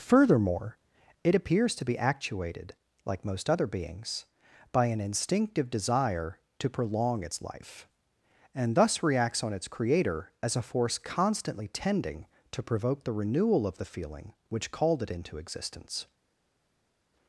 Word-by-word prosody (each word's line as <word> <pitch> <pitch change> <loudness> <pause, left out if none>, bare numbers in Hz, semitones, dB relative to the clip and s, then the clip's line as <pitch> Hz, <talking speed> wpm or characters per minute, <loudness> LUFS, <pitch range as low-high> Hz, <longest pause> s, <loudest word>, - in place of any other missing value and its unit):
Furthermore, 110 - +6 0.5
it 170 +3 +6
appears 200 +5 +3
to 145 - -6
be 120 -1 0
actuated, 110 -10 -2 0.3
like 95 -1 -4
most 95 +4 -4
other 160 +2 +3
beings, 90 +4 -6 0.5
by 125 -1 +5
an 115 -2 -1
instinctive 150 - 0
desire 110 -7 0 0.2
to - - -1
prolong 115 -1 0
its - - -5
life, - - -13 0.7
and 120 -3 0
thus 215 0 +6
reacts 125 -8 +3
on 110 -3 -2
its 95 -4 -6
creator - - +1
as 120 +1 0
a 125 - 0
force 120 +1 0
constantly 180 - -1
tending 190 - -2 0.3
to - - -6
provoke 125 +5 -1
the 120 - -3
renewal 110 - +3
of 95 -1 -7
the - - -6
feeling 80 +4 -11 0.2
which 115 0 -4
called 155 -5 +2
it 105 - -6
into 85 -2 -9
existence. 75 - -7
120 Hz, 140 wpm, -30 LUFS, 100-155 Hz, 0.7 s, Furthermore